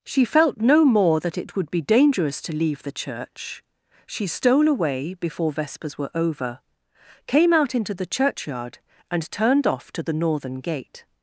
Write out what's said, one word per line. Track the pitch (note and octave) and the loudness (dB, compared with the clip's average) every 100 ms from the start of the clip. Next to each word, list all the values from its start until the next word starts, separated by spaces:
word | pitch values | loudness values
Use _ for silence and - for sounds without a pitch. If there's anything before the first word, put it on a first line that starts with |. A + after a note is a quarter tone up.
She | - - | -2 0
felt | B3 D#4 D#4+ - | 2 4 2 2
no | A3+ D#4 | 4 6
more | D4+ G#3+ F3+ D#3+ | 6 6 4 2
that | E3+ E3+ | -2 -6
it | - | -6
would | - E3+ | -6 -2
be | F3 | -4
dangerous | C#3+ A3 D4 C4 D3+ - | 2 4 4 4 -2 -4
to | - | -8
leave | D3+ D#3+ D3 | -2 -2 -2
the | C#3+ | -8
church; | - - A#2 - - - - _ _ _ _ | -8 -8 -8 -10 -12 -14 -14 _ _ _ _
she | _ - G3 | _ -6 -6
stole | - B3+ C4+ D4+ | 0 2 4 2
away, | C4 D#3 C3 D3+ | 2 0 -2 -6
before | F#3 E3+ - D#3+ | -4 -6 -2 -2
vespers | C#3+ D3+ - D#3 - | -2 -6 -8 -10 -6
were | C#3+ | -6
over, | E3 E3 D3+ B2 A#2+ _ _ _ _ - - - | -2 -2 -2 -6 -6 _ _ _ _ -20 -20 0
came | C#4+ E4+ | 2 4
out | E4 C#4 | 4 2
into | B3 G#3+ | -2 -4
the | F#3+ | -6
churchyard | F3+ - C4+ - - B2+ B2 - _ _ _ | -6 0 -2 -2 -8 -6 -8 -12 _ _ _
and | E3+ D#3 | -4 -4
turned | - A3+ C#4 A3 | -2 2 4 2
off | C3 - | -2 -6
to | - | -8
the | D#3 | -4
northern | D#3 E3 D3+ C3 C3 | -2 0 -2 -4 -8
gate. | D3 D3+ - - _ _ | -6 -6 -8 -20 _ _